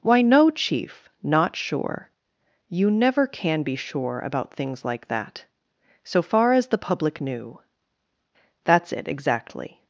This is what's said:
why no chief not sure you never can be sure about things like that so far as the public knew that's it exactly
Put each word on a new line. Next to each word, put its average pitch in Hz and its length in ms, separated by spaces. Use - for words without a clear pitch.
why 240 200
no 277 260
chief - 600
not 156 340
sure - 540
you 190 200
never 254 380
can 156 360
be 135 120
sure 123 460
about - 320
things 135 320
like 123 220
that - 380
so 180 180
far 233 300
as 254 140
the 214 100
public 156 480
knew 120 380
that's 170 280
it - 160
exactly - 800